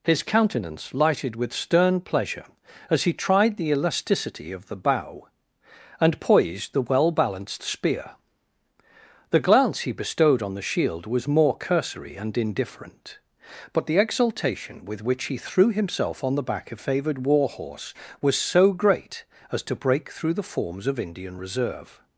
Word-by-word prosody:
His 165 -3 +3
countenance 125 - 0
lighted 140 -4 +1
with 120 +1 -4
stern 180 +1 +3
pleasure, - - -3 0.4
as - - +3
he 175 - +2
tried 205 +5 +3
the 165 -4 -2
elasticity 150 - -1
of 95 +1 -11
the - - -8
bow, 95 - -2 0.7
and - - +3
poised 95 +5 +2
the 135 - +2
well 135 +6 +3
balanced 100 - -2
spear. - - -3 1.1
The - - +5
glance - - +5
he - - -3
bestowed 150 -7 +2
on 100 -2 -5
the 100 - -7
shield 85 -3 -1
was 125 +3 -2
more 145 -3 +4
cursory 70 +1 -3
and 105 +1 -7
indifferent; 110 -4 -5 0.5
but - - 0
the 160 +5 +2
exultation 225 - 0
with 105 +1 -8
which 125 +2 -1
he 135 - -4
threw 185 - +3
himself 205 -8 -2
on 130 0 0
the 140 -2 -3
back - - -5
of 115 - -11
favoured 135 +3 -2
war 145 0 +4
horse - - -11 0.3
was 140 -2 +2
so 190 +2 +5
great, 200 0 0 0.3
as - - -3
to - - -4
break 130 +3 0
through 160 +1 -2
the 200 +1 -6
forms 90 +3 -5
of 135 -2 -1
Indian 90 +1 -9
reserve. 95 +7 -6
135 Hz, 160 wpm, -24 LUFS, 105-170 Hz, 1.1 s, The